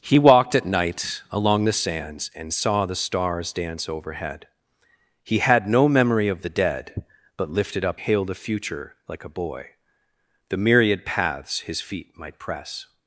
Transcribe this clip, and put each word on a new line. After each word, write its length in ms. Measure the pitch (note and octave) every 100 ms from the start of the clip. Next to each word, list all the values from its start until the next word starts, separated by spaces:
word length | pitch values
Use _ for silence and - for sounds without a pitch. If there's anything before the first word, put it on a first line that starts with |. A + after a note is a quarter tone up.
He 140 | - C#3+
walked 380 | C#3+ B2+ B2+
at 100 | C3
night 560 | F2+ F#2+ F2 - - - -
along 340 | G#2 G#2 G#2
the 60 | G#2+
sands, 600 | G#2 - E2 D#2 D2+ -
And 160 | D#2+ E2
saw 320 | - A2+ G#2
the 100 | F#2
stars 580 | F#2 - F#2+ F2+ E2+ E2+
dance 340 | - E2+ E2 -
overhead, 600 | D#2+ D#2 D#2 D#2 D2 - _ _ _ _ _ _ _
He 140 | - A2
had 300 | - A#2+ G2
no 200 | A#2+ D3
memory 400 | C#3 B2 A2+ G#2
of 140 | F2+
the 80 | F2
dead, 560 | E2 F2+ C2+ - - - _ _ -
But 140 | E2+
lifted 340 | F2+ G2 G2
up 160 | F2+
hail 300 | E2+ - G#2
the 100 | F#2+
future 600 | F#2 - G#2+ - D2 - _ -
like 160 | E2+
a 40 | D2+
boy, 420 | D2+ E2+ C2+ - _ _ _ _ _ _ _ _
The 80 | F#2+
myriad 480 | A2 A#2+ A2 G2
paths 560 | - - F2 C#2 - -
his 200 | - D#2+
feet 360 | - F#2 - -
might 220 | D2+ _
press. 480 | - D2+ - - - _